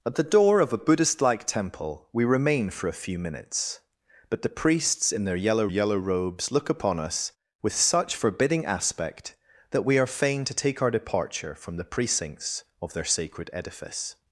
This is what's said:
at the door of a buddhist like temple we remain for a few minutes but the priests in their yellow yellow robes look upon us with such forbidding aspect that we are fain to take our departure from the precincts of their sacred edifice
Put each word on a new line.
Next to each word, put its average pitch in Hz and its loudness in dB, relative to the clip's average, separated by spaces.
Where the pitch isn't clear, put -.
at - -4
the 160 2
door 202 6
of 127 2
a 110 -2
buddhist 156 4
like 120 2
temple 82 -4
we 117 2
remain 131 2
for - -4
a - -4
few 90 -4
minutes - -6
but 113 -2
the 156 -2
priests - 0
in 101 -2
their 95 0
yellow 110 2
yellow 101 2
robes 92 -2
look 143 0
upon 92 0
us - -6
with 107 -2
such - 0
forbidding 135 0
aspect - -4
that 135 0
we 135 4
are 131 4
fain 139 0
to - -6
take 139 -2
our 123 4
departure 90 -2
from 85 -10
the 87 -6
precincts - -4
of 85 -8
their 80 -4
sacred - -4
edifice - -10